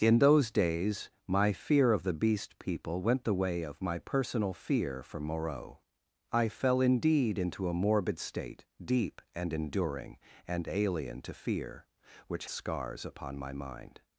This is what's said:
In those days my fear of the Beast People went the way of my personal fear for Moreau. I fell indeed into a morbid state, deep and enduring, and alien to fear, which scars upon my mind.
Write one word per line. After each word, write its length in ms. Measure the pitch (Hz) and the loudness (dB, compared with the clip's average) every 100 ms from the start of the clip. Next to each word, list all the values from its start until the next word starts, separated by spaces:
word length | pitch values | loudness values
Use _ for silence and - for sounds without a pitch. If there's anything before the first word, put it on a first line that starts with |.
In 160 | 110 117 | 6 6
those 320 | 139 151 127 | 8 6 4
days 640 | 113 87 82 101 98 - _ - | 2 2 0 -2 -4 -10 _ -2
my 260 | 95 104 | 2 2
fear 400 | 98 - 143 127 | 0 2 4 4
of 80 | 104 | 4
the 140 | 90 | 0
Beast 420 | 78 113 107 - - | 0 0 0 -4 -10
People 460 | - 85 - 87 | -4 -4 -2 -2
went 200 | 95 127 | 0 0
the 120 | - | 0
way 260 | 92 92 87 | 0 0 -2
of 220 | 80 73 | -4 -4
my 160 | 92 85 | -4 -4
personal 520 | - 139 131 120 101 | -2 -2 0 -2 -2
fear 520 | 90 - 139 78 65 | -4 -2 0 0 -6
for 160 | - 82 | -8 -6
Moreau. 580 | 76 80 80 67 57 62 _ _ _ _ _ | -4 -2 -4 -6 -10 -16 _ _ _ _ _
I 180 | 120 113 | 0 0
fell 320 | - 131 127 | 0 0 4
indeed 560 | 127 127 156 151 117 98 | 4 4 4 2 2 0
into 320 | 90 - 90 | -2 -2 -2
a 40 | |
morbid 440 | 87 101 107 92 82 | 2 4 2 2 -4
state, 480 | - - 64 55 - _ | -6 -6 -6 -10 -20 _
deep 380 | 87 127 90 - _ | 0 0 0 -4 _
and 180 | 85 87 | -6 -2
enduring, 640 | 80 76 95 82 69 55 57 - - - | -2 -2 0 0 -2 -8 -14 -20 -18 -4
and 200 | 87 78 | -4 0
alien 540 | 87 104 87 64 60 | 0 0 0 -4 -8
to 140 | - | -10
fear, 500 | - - 95 62 58 _ _ _ - _ | -8 -4 -2 -4 -10 _ _ _ -20 _
which 200 | 85 - | -8 -6
scars 580 | - - 78 62 58 - | -8 -4 -4 -4 -8 -10
upon 320 | - 71 69 | -10 -8 -6
my 140 | 67 | -6
mind. 480 | 69 69 58 53 - _ | -6 -8 -10 -16 -20 _